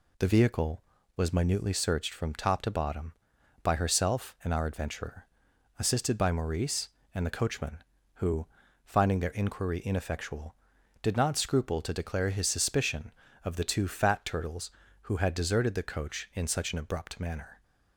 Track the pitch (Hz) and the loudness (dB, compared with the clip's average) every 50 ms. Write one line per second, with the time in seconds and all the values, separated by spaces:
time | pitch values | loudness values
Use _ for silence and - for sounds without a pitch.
0 | _ _ _ _ - 92 107 110 120 117 - - 82 78 78 - _ _ _ _ | _ _ _ _ 2 6 8 8 8 6 4 0 0 0 -2 -6 _ _ _ _
1 | _ _ _ - 92 82 90 87 87 87 95 101 - 104 90 - - - 82 76 | _ _ _ 0 0 2 4 4 4 6 4 4 2 0 0 0 2 2 2 0
2 | - - - - 85 80 76 - - 98 95 - - 110 104 82 78 73 73 76 | 0 -4 -6 -4 -4 -4 -4 0 2 2 2 2 0 -2 -2 0 -2 -2 -4 -6
3 | 80 80 - _ _ _ _ _ _ _ _ _ _ 85 82 76 87 80 - - | -10 -12 -14 _ _ _ _ _ _ _ _ _ _ 2 2 2 2 0 2 2
4 | 95 92 120 131 - - - _ - 90 82 80 80 78 76 - 76 76 - - | 2 2 2 0 -4 -10 -20 _ -4 -2 0 0 0 -2 -2 -4 -6 -6 -4 -8
5 | - - - - - _ _ _ _ _ _ _ _ _ _ - - - - 120 | -10 -10 -10 -14 -20 _ _ _ _ _ _ _ _ _ _ -4 0 0 0 0
6 | - - 117 107 98 90 87 82 80 80 80 85 127 143 - - - - _ _ | 0 0 2 2 2 2 2 2 0 0 0 -2 -2 -2 -2 -4 -6 -8 _ _
7 | _ _ _ 95 87 85 - - 117 113 - - - 73 76 78 _ _ _ _ | _ _ _ -2 -2 -2 0 0 -2 -2 -2 -6 -8 -8 -8 -14 _ _ _ _
8 | _ _ _ - - 87 82 78 78 _ _ _ _ _ _ _ _ - - 101 | _ _ _ -2 0 0 0 0 -4 _ _ _ _ _ _ _ _ 0 4 4
9 | 98 98 95 92 92 87 - 107 101 101 - - 98 90 85 90 - 98 95 92 | 6 6 4 2 0 -2 -2 -2 -2 -2 -2 -4 -2 -2 -2 -2 -2 0 -2 -2
10 | - - 82 - - - 76 73 76 78 - _ _ _ _ _ _ _ _ _ | 0 -2 -6 -6 -6 -10 -10 -10 -10 -12 -16 _ _ _ _ _ _ _ _ _
11 | - 113 98 117 135 156 147 - - - - 131 - - 82 80 - - 85 90 | -2 0 2 4 2 2 2 -2 -2 2 2 2 2 2 -2 -2 -2 -4 -4 -4
12 | 85 - - 92 92 98 95 101 95 - - - - - - 143 135 - - 73 | -4 -2 -2 0 0 0 0 0 -2 -2 0 0 -2 0 0 0 0 0 -4 -6
13 | - - - _ - - - - - 92 85 87 87 - - 110 101 87 - - | -10 -12 -18 _ -20 -20 -20 -8 -6 -4 -2 -2 -2 0 0 0 0 -2 0 2
14 | - 101 104 - _ - - 82 82 78 80 90 - - - - - - - _ | 2 2 2 2 _ -6 -6 -4 -6 -6 -8 -8 -10 -12 -14 -20 -20 -20 -20 _
15 | _ - 104 82 95 92 85 87 85 85 101 113 123 120 98 92 - - - 82 | _ -6 -2 2 2 0 2 0 0 2 2 2 2 0 -2 -2 -6 -4 -6 -6
16 | 76 73 - - - _ _ 95 85 - - 90 82 - - 82 78 - 82 80 | -6 -6 -8 -10 -12 _ _ -4 -2 -2 -2 -2 -2 -2 -4 -6 -4 -4 -6 -6
17 | - - - - 87 85 82 76 - - - _ _ _ _ _ _ _ _ | -6 -12 -8 -6 -6 -4 -4 -6 -10 -14 -20 _ _ _ _ _ _ _ _